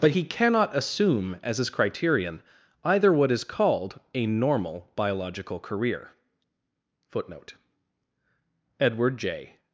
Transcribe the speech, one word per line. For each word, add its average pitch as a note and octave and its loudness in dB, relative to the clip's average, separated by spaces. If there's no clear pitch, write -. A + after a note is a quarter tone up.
But D#3 6
he E3+ 2
cannot A3+ 0
assume A2+ 0
as A2+ -2
his B2 -2
criterion G2+ 0
either F#3+ 4
what C#3+ 4
is A#2 0
called G2 -2
a A#2+ 0
"normal A2 0
biological F#2+ -4
career" G#2+ -4
Footnote: F2 -10
Edward B2 2
J. E2 -8